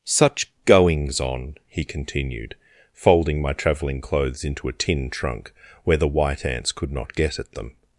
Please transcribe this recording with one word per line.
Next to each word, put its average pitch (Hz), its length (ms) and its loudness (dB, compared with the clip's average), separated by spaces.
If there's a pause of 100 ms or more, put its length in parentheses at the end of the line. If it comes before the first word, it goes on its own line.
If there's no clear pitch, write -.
"Such - 480 0 (140)
goings 80 540 6
on," 65 380 -6 (120)
he - 140 -6
continued, 67 720 -6 (400)
folding 78 480 4
my 69 100 -2
travelling 71 480 -2
clothes 67 460 -4
into 71 220 -6
a 62 60 -4
tin 69 360 -2
trunk, - 420 -8 (340)
where 80 120 4
the 78 120 2
white 71 360 0
ants 62 280 -4
could 69 180 -6
not 67 240 -8
get 73 240 -2
at - 140 -12
them. 55 240 -12 (220)